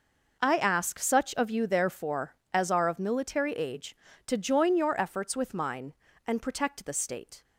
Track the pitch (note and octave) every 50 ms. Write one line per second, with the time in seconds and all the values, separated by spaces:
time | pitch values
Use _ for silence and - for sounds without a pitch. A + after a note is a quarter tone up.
0 | _ _ _ _ _ _ _ _ B3 C4+ D#4+ - - G3+ F3+ F3 F3+ - - -
1 | - - C4 C4 C#4+ - - - A#3+ A3 A3 A3+ A3+ F#3 F#3+ F3+ F3+ F#3 - -
2 | E3+ D3+ D3 C#3 C#3 - _ _ _ _ - F#3 F#3 F3 F#3 F3 E3+ E3+ E3+ F#3+
3 | F#3+ G3+ A#3 C4 C4+ - - D4 C#4+ D4 - - D#3+ C3 B2 D3+ - - - _
4 | _ - - _ _ - B3+ G#3+ F3+ - C4+ C#4+ D#4+ F4+ F#4 E4+ D#4 D4+ D4 -
5 | G3 - - G3 G3 - - C4 C4 - - F3+ D3+ C#3 B2 C3 B2+ C#3+ - _
6 | _ _ _ _ _ - A#3 A3+ - C4 - - C#4+ C#4 - - - - D3 -
7 | - - B2+ A2+ - _ - - _ _ _